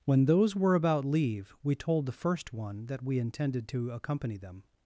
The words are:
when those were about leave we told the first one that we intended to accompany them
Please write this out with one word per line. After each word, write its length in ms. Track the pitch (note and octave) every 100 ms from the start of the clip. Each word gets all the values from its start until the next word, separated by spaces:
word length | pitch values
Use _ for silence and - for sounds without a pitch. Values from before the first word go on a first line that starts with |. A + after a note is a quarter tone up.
when 200 | - C3+
those 300 | C3+ E3+ G#3+
were 200 | G3 F#3+
about 300 | F3+ E3 D#3
leave 500 | C#3 D#3 C3+ G#2 G2 -
we 120 | C#3+
told 300 | C#3+ - D#3+
the 60 | C3
first 420 | - F3 F3 -
one 340 | A2 G#2+ G2+ A#2
that 160 | C3
we 160 | B2+ C3
intended 480 | A#2 - C#3+ B2+ A2+
to 220 | B2 A#2+
accompany 460 | A#2+ - C#3+ A#2+ G2+
them 260 | F#2+ F#2 _ _